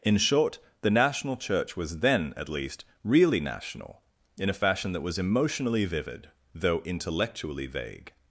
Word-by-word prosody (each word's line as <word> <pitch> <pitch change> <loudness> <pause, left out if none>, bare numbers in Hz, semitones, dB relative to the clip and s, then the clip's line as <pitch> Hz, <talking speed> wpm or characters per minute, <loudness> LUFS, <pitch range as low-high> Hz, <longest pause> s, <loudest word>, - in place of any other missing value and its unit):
In 105 -1 +5
short, 140 +9 +4 0.2
the 105 - +3
national 130 +4 +3
church 130 - -2
was 85 -2 -6
then - - +3
at - - -8
least 70 -3 -6 0.2
really - - +6
national, - - -8 0.3
in 95 - -1
a 95 0 -3
fashion 95 0 +1
that 85 - -5
was 90 +2 -3
emotionally 115 +2 +1
vivid 80 -3 -6 0.3
though 85 - +1
intellectually 85 -4 -4
vague. 65 - -9
95 Hz, 150 wpm, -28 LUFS, 85-115 Hz, 0.3 s, really